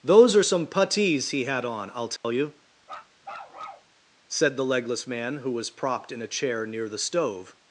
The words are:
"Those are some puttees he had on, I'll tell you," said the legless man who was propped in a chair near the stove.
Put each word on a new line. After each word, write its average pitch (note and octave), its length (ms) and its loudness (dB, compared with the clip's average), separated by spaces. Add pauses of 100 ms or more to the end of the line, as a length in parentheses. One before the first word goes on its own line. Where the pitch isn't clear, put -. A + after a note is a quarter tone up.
"Those G#3 320 10
are G3+ 80 8
some F3 240 2
puttees F#3+ 640 2
he C3+ 140 -2
had B2+ 220 -4
on, G#2+ 280 -6
I'll A#2 140 -6
tell - 240 -6
you," D3 220 -2 (1800)
said C#3+ 260 0
the C3 100 -2
legless B2 420 -2
man B2 300 -6
who C3 140 -6
was A#2 200 -6
propped B2+ 400 -6
in A#2+ 100 -10
a A2+ 60 -8
chair A#2 380 -4
near A2 220 -6
the G#2 120 -10
stove. A2 580 -4 (140)